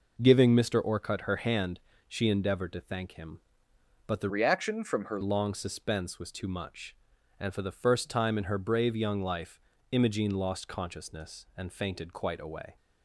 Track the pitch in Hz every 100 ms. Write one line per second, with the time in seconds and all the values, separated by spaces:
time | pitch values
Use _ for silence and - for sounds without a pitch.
0 | _ - 123 127 123 117 117 117 - 107
1 | - 104 - 98 117 113 90 87 _ _
2 | _ - 113 101 98 95 90 87 - 92
3 | 92 - 80 80 _ _ _ _ _ _
4 | - 104 101 101 120 180 - 220 220 120
5 | 101 104 98 101 104 98 95 - - 104
6 | 87 - 85 - 98 92 78 - - _
7 | _ _ _ _ 98 95 95 - 123 123
8 | - 120 113 107 95 101 95 117 120 110
9 | 107 101 92 87 82 - _ _ _ 127
10 | 120 104 107 98 92 92 - - 87 -
11 | - 80 82 - - - 92 - 101 92
12 | 85 - 92 85 78 80 - _ _ _